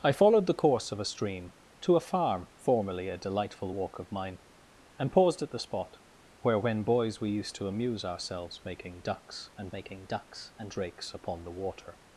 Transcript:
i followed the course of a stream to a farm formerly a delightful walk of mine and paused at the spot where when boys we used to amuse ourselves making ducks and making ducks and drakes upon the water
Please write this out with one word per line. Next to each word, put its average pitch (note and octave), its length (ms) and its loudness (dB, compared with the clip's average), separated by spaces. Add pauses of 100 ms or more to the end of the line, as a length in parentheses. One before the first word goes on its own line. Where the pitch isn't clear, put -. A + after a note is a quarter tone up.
i C#3+ 80 6
followed G3+ 360 8
the E3 80 2
course C3+ 360 2
of G2+ 80 -6
a G#2 60 -4
stream F#2 480 -6 (280)
to F3 140 6
a E3 40 6
farm C#3 560 0
formerly G2 520 0
a F2+ 120 -4
delightful G2 560 -2
walk F#2+ 260 -4
of F#2 140 -10
mine F#2+ 260 -6 (580)
and C3+ 140 -2
paused F3+ 320 6
at C#3+ 80 -6
the A#2+ 80 -6
spot - 380 -6 (420)
where A2+ 200 4
when G#2+ 260 0
boys A2+ 360 2
we A2 100 0
used G#2 260 -4
to G2+ 100 -4
amuse G#2+ 380 -2
ourselves F2 600 -8
making F2+ 360 -10
ducks - 560 -8
and G2+ 160 -10
making F#2+ 340 -12
ducks - 520 -10
and G#2+ 120 -10
drakes - 460 -8
upon E2+ 300 -8
the E2+ 80 -10
water F2+ 480 -8 (160)